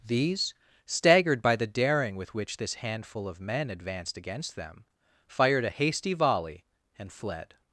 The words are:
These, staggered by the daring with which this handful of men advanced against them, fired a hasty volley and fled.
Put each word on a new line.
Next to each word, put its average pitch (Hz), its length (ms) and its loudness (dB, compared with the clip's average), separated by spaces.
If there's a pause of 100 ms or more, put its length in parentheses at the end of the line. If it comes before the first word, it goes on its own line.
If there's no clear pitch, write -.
These, 139 480 -2 (320)
staggered 170 560 6
by 117 140 6
the 113 120 -2
daring 123 480 0
with 95 180 -8
which 104 240 -6
this - 180 -6
handful 110 520 -8
of 90 120 -10
men 120 300 -4
advanced 90 480 -8
against 98 380 -10
them, 80 300 -12 (420)
fired 131 380 2
a 107 40 0
hasty 156 460 -2
volley 101 520 0 (320)
and 98 160 -12
fled. 87 420 -8 (180)